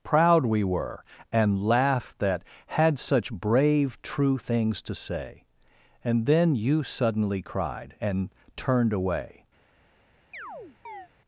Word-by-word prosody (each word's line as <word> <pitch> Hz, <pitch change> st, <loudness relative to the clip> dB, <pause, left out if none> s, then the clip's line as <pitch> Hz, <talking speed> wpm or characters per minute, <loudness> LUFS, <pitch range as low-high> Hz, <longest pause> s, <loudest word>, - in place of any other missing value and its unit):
Proud 165 Hz, -2 st, +5 dB
we 110 Hz, -2 st, +1 dB
were, 90 Hz, -2 st, -3 dB, 0.3 s
And 105 Hz, -3 st, +2 dB
laughed, 125 Hz, +4 st, +1 dB
that 95 Hz, -4 st, -1 dB, 0.2 s
had 160 Hz, -2 st, +2 dB
such 130 Hz, -4 st, 0 dB
brave 130 Hz, +5 st, +2 dB
true 135 Hz, -2 st, 0 dB
things 115 Hz, -3 st, -1 dB
to -, -, -7 dB
say. -, -, -7 dB, 0.6 s
And 115 Hz, -1 st, +1 dB
then 160 Hz, +1 st, +4 dB
you 140 Hz, +7 st, +1 dB
suddenly 105 Hz, -5 st, -1 dB
cried, -, -, -6 dB
and 95 Hz, -2 st, -2 dB, 0.3 s
turned 120 Hz, -4 st, +1 dB
away. 95 Hz, -2 st, -3 dB
115 Hz, 110 wpm, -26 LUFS, 105-140 Hz, 0.6 s, Proud